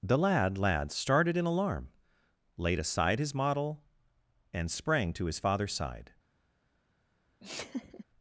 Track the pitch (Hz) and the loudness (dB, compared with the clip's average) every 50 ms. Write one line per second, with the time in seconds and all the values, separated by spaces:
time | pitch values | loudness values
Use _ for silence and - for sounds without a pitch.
0 | - 95 123 143 180 196 190 135 95 95 98 98 101 98 87 76 71 73 - - | 2 2 2 4 4 4 4 4 4 2 2 2 2 2 2 2 0 -2 -6 -6
1 | - - 135 151 170 170 165 175 170 170 170 180 202 190 98 71 65 - _ _ | 0 2 4 4 4 2 2 0 0 0 0 0 0 -2 -2 -4 -6 -10 _ _
2 | _ _ _ _ _ _ _ _ _ _ _ - 87 85 90 80 80 - - - | _ _ _ _ _ _ _ _ _ _ _ -2 0 2 2 2 0 -2 0 2
3 | 82 87 107 127 151 147 139 135 135 143 143 143 147 151 151 147 _ _ _ _ | 2 2 2 0 -2 -4 -2 -2 0 0 0 0 -2 -4 -6 -10 _ _ _ _
4 | _ _ _ _ _ _ _ _ _ _ - 90 82 82 - - - 156 160 143 | _ _ _ _ _ _ _ _ _ _ -4 -4 -4 -4 -4 -4 0 0 2 2
5 | 104 85 82 - 92 85 76 - - 101 98 101 104 101 - - 78 65 60 55 | 2 -2 -2 -2 -4 -4 -4 -2 0 0 0 0 -2 -4 -4 -6 -6 -6 -6 -10
6 | - - - _ _ _ _ _ _ _ _ _ _ _ _ _ _ _ _ _ | -16 -20 -20 _ _ _ _ _ _ _ _ _ _ _ _ _ _ _ _ _
7 | _ _ _ _ _ _ _ _ - - - - - - - 262 - - - - | _ _ _ _ _ _ _ _ -16 -12 -12 -12 -12 -8 -10 -10 -10 -10 -20 -20
8 | - _ _ _ | -20 _ _ _